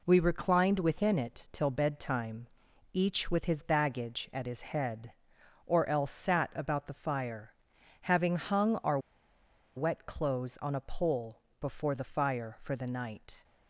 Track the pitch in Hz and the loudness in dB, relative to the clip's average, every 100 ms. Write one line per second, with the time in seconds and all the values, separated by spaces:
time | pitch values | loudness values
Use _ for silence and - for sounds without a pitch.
0 | - 180 170 170 - 180 190 196 165 - | 6 6 6 2 4 4 6 4 2 2
1 | 208 180 120 - - - 147 127 147 147 | 2 2 -2 -8 -14 -2 -2 2 0 0
2 | - 127 113 110 120 - _ - - 185 | -4 -4 -4 -10 -14 -20 _ -20 -6 0
3 | 196 - - 170 - 151 - 151 151 127 | 0 0 0 0 0 -2 2 2 2 -2
4 | 117 117 - 135 123 120 - 156 131 113 | -6 -8 -8 -6 -6 -8 -4 -2 -2 -4
5 | 113 - _ _ - - - 170 - 147 | -12 -18 _ _ -20 -20 2 2 4 0
6 | 143 - - 175 147 - 147 147 - 139 | 0 -4 0 2 0 -4 -2 -4 -4 -8
7 | 156 143 123 110 107 _ _ _ - - | -4 -2 -4 -8 -14 _ _ _ -20 -12
8 | - 180 175 175 - 202 214 226 - 143 | 2 4 4 0 0 2 2 2 0 0
9 | - _ _ _ _ _ _ 127 156 - | -2 _ _ _ _ _ _ -2 -2 -2
10 | - - 147 127 127 - 143 139 - - | -8 -4 -2 0 -4 -6 -4 -4 -4 0
11 | 170 131 113 - _ _ 139 - 151 131 | 2 0 -4 -14 _ _ -8 -4 -4 -2
12 | 131 - 143 127 113 107 - 131 127 127 | -4 0 0 0 -6 -10 -6 -4 -4 -4
13 | 120 107 - - _ _ | -6 -10 -14 -18 _ _